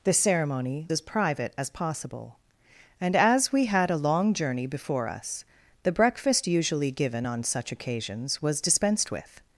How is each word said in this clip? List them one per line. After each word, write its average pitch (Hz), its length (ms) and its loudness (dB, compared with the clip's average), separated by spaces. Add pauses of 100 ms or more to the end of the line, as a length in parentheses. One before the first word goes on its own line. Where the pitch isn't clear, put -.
The 190 100 4
ceremony 147 760 0
as 160 100 0
private 156 560 -2
as 135 140 -4
possible; 123 680 -8 (640)
and 185 160 2
as 240 340 6
we 269 140 2
had 190 240 2
a 175 80 2
long 170 380 2
journey 127 320 -2
before 135 420 -4
us, - 340 -8 (420)
the 180 80 2
breakfast 247 540 2
usually 156 440 2
given 123 360 -2
on 120 200 -4
such - 260 -4
occasions 117 720 -6
was 147 180 0
dispensed 208 500 0
with. - 320 -10 (160)